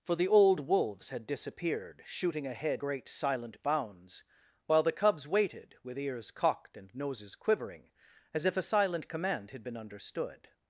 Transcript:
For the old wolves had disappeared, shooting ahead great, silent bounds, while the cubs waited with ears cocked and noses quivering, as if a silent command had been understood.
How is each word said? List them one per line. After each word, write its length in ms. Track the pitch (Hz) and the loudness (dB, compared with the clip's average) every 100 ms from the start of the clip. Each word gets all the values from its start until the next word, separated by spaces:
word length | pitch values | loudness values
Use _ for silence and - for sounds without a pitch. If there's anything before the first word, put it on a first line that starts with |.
For 120 | - | -2
the 120 | 170 185 | 0 6
old 340 | 208 196 180 | 8 8 6
wolves 480 | 139 190 117 98 - | 2 2 2 -4 -6
had 180 | 127 110 | -6 -4
disappeared, 720 | 143 - - 175 127 92 76 | -2 -2 -2 -4 -2 -6 -14
shooting 420 | - - 175 151 139 | -8 -2 0 -2 -6
ahead 340 | 113 151 123 | -4 -2 -2
great, 320 | 143 139 - | -4 -6 -4
silent 540 | - 143 131 117 - | -2 0 -2 -4 -6
bounds, 640 | 143 151 113 92 90 - - _ _ _ - | 0 0 -2 -10 -10 -10 -12 _ _ _ 2
while 160 | 156 | 4
the 100 | 160 | 4
cubs 340 | 160 208 170 139 | 2 2 2 0
waited 480 | 202 208 110 - - | 0 0 -4 -18 -16
with 160 | 123 127 | -10 -6
ears 320 | 143 123 107 | -4 -6 -10
cocked 460 | - 165 - - - | 0 0 0 -10 -18
and 180 | 95 | -14
noses 400 | 123 143 117 104 | -6 -6 -6 -8
quivering, 560 | - - 180 113 82 _ _ _ _ _ | -4 0 0 0 -10 _ _ _ _ _
as 100 | 160 | 0
if 120 | 175 - | 0 0
a 60 | |
silent 460 | - 214 196 170 - | 2 2 2 0 -6
command 420 | 160 185 143 101 | -4 -4 -4 -6
had 120 | 127 | -10
been 140 | 113 117 | -8 -8
understood. 760 | 107 101 - - 117 69 - _ | -10 -10 -8 -4 -6 -8 -20 _